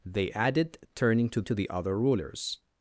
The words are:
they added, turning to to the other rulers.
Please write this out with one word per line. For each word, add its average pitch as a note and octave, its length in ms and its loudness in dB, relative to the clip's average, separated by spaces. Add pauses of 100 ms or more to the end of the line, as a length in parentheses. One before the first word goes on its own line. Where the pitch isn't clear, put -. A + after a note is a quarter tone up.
they F#2 260 -2
added, C3 460 0 (180)
turning A#2 340 4
to A2+ 140 0
to A2+ 140 -2
the G2+ 160 0
other F#2 280 -2
rulers. A2+ 600 -2 (220)